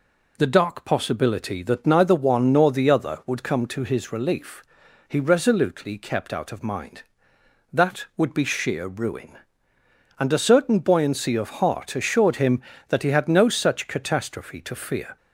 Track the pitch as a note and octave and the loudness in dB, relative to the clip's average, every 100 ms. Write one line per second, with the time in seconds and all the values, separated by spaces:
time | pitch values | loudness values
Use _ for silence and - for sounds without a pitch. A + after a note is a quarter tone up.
0 | _ _ _ _ C#3+ F3+ E3+ - - C#3+ | _ _ _ _ 4 4 2 -4 -2 -2
1 | - A#2 B2+ G2+ - F#2+ F#2 A#2+ D#3 D#3+ | -2 0 0 0 -6 -8 -2 0 4 4
2 | F#3 F3 C3+ A#2+ B2+ C#3 D#3 C3 C3+ C3+ | 6 4 4 2 4 6 4 4 2 2
3 | D2+ D#2 - B2+ - C3+ A#2+ - C3 B2+ | 0 -10 -8 -8 -2 -2 -2 -6 -4 -4
4 | - A2+ C#3 E3+ - - _ _ _ _ | -4 -6 -4 -4 -8 -20 _ _ _ _
5 | _ C#3+ C#3 F3 A#3+ G#3+ G#2+ - G#2 G#2 | _ -4 2 2 2 2 0 -4 -12 -12
6 | - A2+ - F2 D#2 G#2+ A2+ G2 C#2+ - | -6 -6 -4 -10 -10 -10 -8 -8 -10 -20
7 | _ _ _ _ _ _ _ C3 F3+ - | _ _ _ _ _ _ _ -2 -2 -2
8 | - - D#3+ - C3+ - C3 E2 F#2 F#2+ | -14 -4 -2 -2 -4 -4 -4 -4 -8 -6
9 | A2+ B1+ - - _ _ _ _ _ _ | -6 -6 -16 -20 _ _ _ _ _ _
10 | _ _ C3+ D3 - B3 C4+ G#3 D3 F3 | _ _ -2 0 6 4 6 0 4 2
11 | C#3+ C3+ - A#2 G#2 - F3+ - - C3+ | 2 -2 -2 -2 -4 -2 -2 -2 -6 -6
12 | - A#3 G3+ - C3+ B2+ - - _ C#3 | -2 2 2 2 0 0 -4 -20 _ -2
13 | C#3+ D3 D3 E3+ A3+ - E3 - - C3+ | 0 0 2 4 4 2 -2 -2 -8 -8
14 | - D3+ - - - - - B2+ - A#2 | -4 -4 -4 -14 -14 -16 -12 -14 -8 -8
15 | - - _ | -8 -20 _